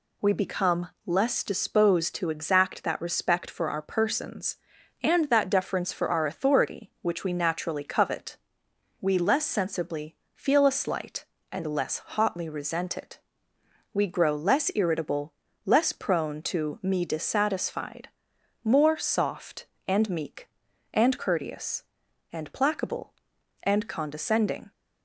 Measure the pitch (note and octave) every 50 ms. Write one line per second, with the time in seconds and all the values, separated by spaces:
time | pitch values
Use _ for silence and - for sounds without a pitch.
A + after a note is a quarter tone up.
0 | _ _ _ _ - G#3 G3 D#3 G3+ - - - G3+ F3+ E3+ F3 F3 - _ _
1 | _ - E3+ F#3 A3 B3 - - - - F#3 - - - _ G#3+ G#3+ G#3 F#3 E3+
2 | D#3+ - - - F#3+ E3 D#3 D3+ D#3 - F#3+ F#3 F#3 - - - - F3+ D#3 -
3 | E3+ F3 - - - - F3 F3+ - - - - E3 - - D#3 - - - -
4 | A3 G#3+ A3 - - - - - - - - _ _ _ _ _ _ _ _ _
5 | - D4+ F4 F4 D#4 C#4+ A#3+ A3 - F#3+ G3+ F#3 F#3 - - F#3 F3+ - - -
6 | F3+ - D#3 E3 D#3 D3 - _ - C4+ C#4+ A3+ D#3 - - - - _ _ _
7 | - E3+ E3+ - - F#3 F3+ F3 F3 E3 D#3+ - - E3+ D#3 D3 D3 - - -
8 | G3+ - A#2 - _ - - _ _ _ _ _ _ _ _ _ _ _ _ _
9 | - G3 F#3+ F3+ F3 F#3 A#3 D#4 - - - A3+ F#3 G#3 - - E3+ - E3+ D3+
10 | D3+ D#3 _ _ _ _ _ _ - - C#4 C#4+ C#4 C#4 B3+ - - - C#3+ -
11 | - - _ - - _ _ _ _ _ - D#3 D#3+ D#3 D3+ D3 C3 - - -
12 | - - - - A3 - - E3+ E3+ D#3+ D3+ D3+ C#3+ - - E3+ F3+ F3 - -
13 | - _ - _ _ _ _ _ _ _ _ _ _ _ _ _ _ _ _ G3+
14 | G#3 F3 F3+ F3+ E3+ D3+ D3+ D3 D3+ F#3 B3+ D#4 - - - G#3+ F#3 E3+ D#3+ D#3+
15 | D3+ - D3 D3 C#3+ D#3 _ _ _ _ _ _ _ G3 A3 D#4 - - - _
16 | - - F#3 E3 D#3+ D3+ D3 D3+ D#3 - - E3 D#3 D3+ C#3+ - - F#3+ F#3+ F3+
17 | F3 - D#3 D#3 - - - G#3 G#3 G#3 G#3 F#3 - - - - - - - -
18 | - - _ _ _ _ _ _ _ _ _ _ _ G#3+ A#3 C#4+ D4+ D#4 D#4+ D#4
19 | - - - - D#3 C3 D3 - - - - - - _ _ _ _ - F#3+ G#3
20 | A3 G#3+ F3+ E3 D3 - _ - - _ _ _ _ _ _ _ _ _ - G#3+
21 | A3+ C4 B3+ - - - F3 D#3 - - - - - - - - _ _ _ _
22 | _ _ _ _ _ _ - E3 D#3 - - - C4 D4 D#4 - - - - B2
23 | - _ _ _ _ _ _ _ _ _ _ _ - G3+ G3+ G#3 A3 G#3+ - -
24 | D3+ D3 C#3+ D3+ - - A3 A#3 G#3+ F#3 - - - - _ _ _ _ _ _